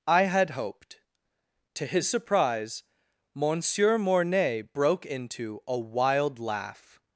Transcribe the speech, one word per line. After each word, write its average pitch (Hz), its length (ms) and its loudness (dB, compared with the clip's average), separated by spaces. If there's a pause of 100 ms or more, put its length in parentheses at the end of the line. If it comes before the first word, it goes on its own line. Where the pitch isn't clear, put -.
I 175 160 6
had 190 280 2
hoped" - 500 -10 (720)
To 151 100 -4
his 175 240 0
surprise, 127 760 0 (520)
Monsieur 170 640 0
Mornay 180 640 2
broke 143 440 0
into 120 600 -8
a 127 100 -2
wild 127 640 0
laugh. 104 600 -8 (160)